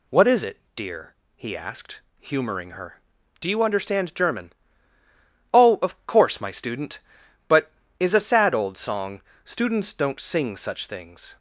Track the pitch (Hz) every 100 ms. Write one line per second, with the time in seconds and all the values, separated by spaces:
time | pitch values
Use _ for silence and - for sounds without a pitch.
0 | _ 139 214 247 104 - _ - 98 85
1 | 78 _ _ _ 117 85 87 113 - -
2 | _ _ - 139 120 95 90 87 90 -
3 | _ _ _ _ 180 214 220 202 - 196
4 | 180 - 175 110 87 _ _ _ _ _
5 | _ _ _ _ _ 240 240 214 180 -
6 | - 226 135 - 98 - 120 123 147 -
7 | _ _ _ _ _ 156 - _ _ _
8 | 180 202 - 233 202 120 98 92 - 104
9 | 98 98 _ _ - - 233 226 196 -
10 | 143 - - 170 131 98 - 95 - 95
11 | 85 87 - -